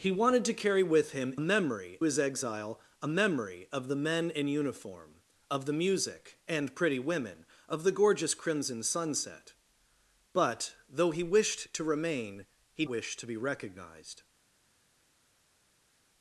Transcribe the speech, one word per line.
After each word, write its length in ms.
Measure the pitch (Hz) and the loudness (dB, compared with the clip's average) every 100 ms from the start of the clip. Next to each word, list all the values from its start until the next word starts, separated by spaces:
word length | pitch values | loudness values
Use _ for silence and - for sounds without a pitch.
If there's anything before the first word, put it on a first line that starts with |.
He 80 | 190 | 2
wanted 360 | 185 233 247 | 4 6 4
to 100 | 214 | 2
carry 260 | - 208 190 | 0 2 4
with 300 | 180 156 147 | 6 4 4
him 240 | 139 127 135 | -2 -4 -2
memory 600 | 156 208 160 107 90 92 | 2 4 2 -2 -8 0
his 160 | 160 139 | 0 2
exile 600 | 139 135 127 107 107 117 - _ | 0 0 -4 -4 -6 -10 -16 _
a 60 | 147 | -2
memory 600 | 170 208 143 101 90 92 | 2 2 2 -4 -8 -6
of 160 | 139 127 | -6 -2
the 80 | 143 | -2
men 340 | 151 165 165 | 0 0 0
in 160 | 156 143 | -2 0
uniform, 720 | 147 143 113 107 87 80 78 _ _ _ | 0 -2 -4 -14 -14 -18 -20 _ _ _
of 160 | 139 135 | -4 -2
the 80 | |
music, 640 | 151 185 185 110 85 - - - | 0 0 0 -2 -8 -20 -18 -4
and 280 | 160 139 - | -2 -2 0
pretty 240 | 170 131 | 0 2
women, 440 | 131 170 110 80 - - - | -2 -2 -4 -12 -20 -20 -6
of 140 | 156 | 0
the 80 | 180 | 0
gorgeous 460 | 175 208 170 160 - | 4 4 4 0 -2
crimson 480 | 165 151 123 117 | -2 -2 -2 -4
sunset. 720 | 113 170 165 127 104 80 - _ _ _ _ _ _ _ _ | -2 -2 -2 -2 -4 -12 -20 _ _ _ _ _ _ _ _
But, 420 | 180 143 113 - - _ | 2 2 2 -8 -12 _
though 220 | 135 175 | 2 2
he 140 | 160 | 2
wished 500 | 175 208 208 - - | 4 4 4 -2 -8
to 100 | - | -4
remain, 640 | 156 147 165 139 107 98 95 _ _ | -2 0 0 -2 -6 -10 -18 _ _
he 140 | - 151 | -4 -2
wish 300 | 117 - - | -2 -4 -10
to 100 | 120 | -8
be 80 | |
recognized. 880 | 110 131 135 110 92 85 80 78 - _ _ _ _ _ _ _ _ _ _ _ _ _ _ _ _ _ _ _ _ | -4 -4 -4 -8 -12 -16 -16 -18 -20 _ _ _ _ _ _ _ _ _ _ _ _ _ _ _ _ _ _ _ _